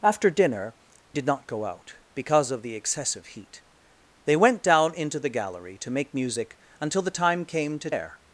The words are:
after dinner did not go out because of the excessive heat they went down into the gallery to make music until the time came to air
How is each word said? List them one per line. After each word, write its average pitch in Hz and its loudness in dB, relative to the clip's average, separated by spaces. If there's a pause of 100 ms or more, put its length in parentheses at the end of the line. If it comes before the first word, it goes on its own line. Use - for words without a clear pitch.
after 208 4
dinner 127 2 (360)
did 147 -4
not 139 -2
go 107 -6
out 90 -10 (200)
because 139 2
of 117 -4
the 113 -8
excessive 107 -6
heat - -18 (640)
they 151 4
went 220 4
down 160 6
into 151 -4
the 139 -4
gallery 95 -6
to 123 -10
make 135 -4
music 120 -4 (220)
until 151 -2
the 180 -4
time 175 0
came 151 -4
to 160 -8
air 90 -6 (160)